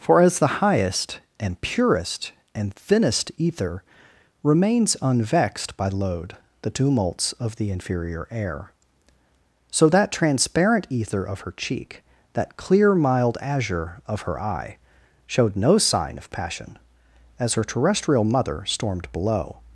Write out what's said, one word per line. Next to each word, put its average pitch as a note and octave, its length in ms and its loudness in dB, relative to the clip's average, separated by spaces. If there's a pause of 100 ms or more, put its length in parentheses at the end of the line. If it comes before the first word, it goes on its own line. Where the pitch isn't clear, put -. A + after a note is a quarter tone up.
For E3+ 180 6
as F3 200 6
the - 240 0
highest, A#2 560 0 (200)
and F#2 220 -4
purest, - 680 -2 (240)
and G2+ 180 -4
thinnest - 640 0
ether G2 460 -4 (580)
remains G3 580 2
unvexed B2 760 0
by F#2+ 120 0
load F#2 460 -4 (280)
the A2 80 -4
tumults B2 640 0
of A2+ 240 -6
the G#2+ 120 -2
inferior E2+ 640 -6
air; F#2+ 400 -6 (960)
so D#3+ 200 4
that F#3+ 220 4
transparent E3+ 800 2
ether G#2+ 340 -2
of G2 180 -6
her F#2 100 -10
cheek, - 520 -10 (300)
that - 240 -4
clear G3+ 380 4
mild B2+ 480 2
azure G2 640 -4
of G#2+ 140 -6
her C#2+ 200 -6
eye, E2+ 360 -6 (500)
showed A2 280 2
no B2 220 4
sign D#2+ 400 0
of - 140 -16
passion, - 480 -10 (580)
as A#2+ 160 -2
her A2+ 100 0
terrestrial C#3 600 2
mother G#2+ 420 0
stormed F#2 460 -4
below. F2+ 480 -4 (160)